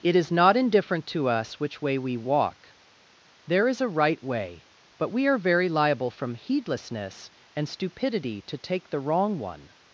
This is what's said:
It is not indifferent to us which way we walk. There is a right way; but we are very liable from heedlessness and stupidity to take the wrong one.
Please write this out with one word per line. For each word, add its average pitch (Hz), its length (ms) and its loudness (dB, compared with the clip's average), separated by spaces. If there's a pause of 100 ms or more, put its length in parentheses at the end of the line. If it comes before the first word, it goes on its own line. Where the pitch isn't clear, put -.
It 170 140 2
is 175 160 4
not 175 260 6
indifferent 202 500 2
to 143 220 0
us 113 300 -2
which 147 200 -6
way 135 200 0
we 127 180 -4
walk. 117 520 -2 (760)
There 190 220 2
is 262 140 -2
a 247 80 0
right 156 340 2
way; 101 460 -6 (280)
but 160 140 -2
we 262 160 0
are 269 100 2
very 180 300 2
liable 147 420 2
from 120 260 -6
heedlessness 120 960 -6 (240)
and 151 140 -4
stupidity 175 760 -6
to - 140 -10
take - 340 -6
the 147 80 -2
wrong 170 400 0
one. 78 340 -10 (200)